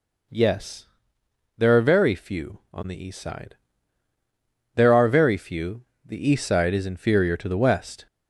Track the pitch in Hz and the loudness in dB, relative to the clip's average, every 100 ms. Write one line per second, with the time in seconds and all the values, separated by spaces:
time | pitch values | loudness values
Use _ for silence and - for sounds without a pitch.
0 | _ _ _ 107 113 98 - - _ _ | _ _ _ 0 0 0 -8 -18 _ _
1 | _ _ _ _ _ _ 117 120 117 185 | _ _ _ _ _ _ 4 4 4 2
2 | 170 90 - 92 73 - _ 92 92 90 | 2 -2 -6 -8 -8 -14 _ -12 -10 -10
3 | 92 - - - - _ _ _ _ _ | -12 -12 -12 -12 -16 _ _ _ _ _
4 | _ _ _ _ _ _ _ - 120 120 | _ _ _ _ _ _ _ 2 4 6
5 | 120 139 147 98 - 85 85 113 _ _ | 4 2 2 0 -6 -8 -8 -10 _ _
6 | _ 113 139 139 - 90 87 98 95 92 | _ -6 -2 -2 0 0 0 -2 -6 -4
7 | - 104 90 85 92 90 131 104 - - | 0 2 2 -2 -4 0 0 0 -4 -20
8 | - _ | -20 _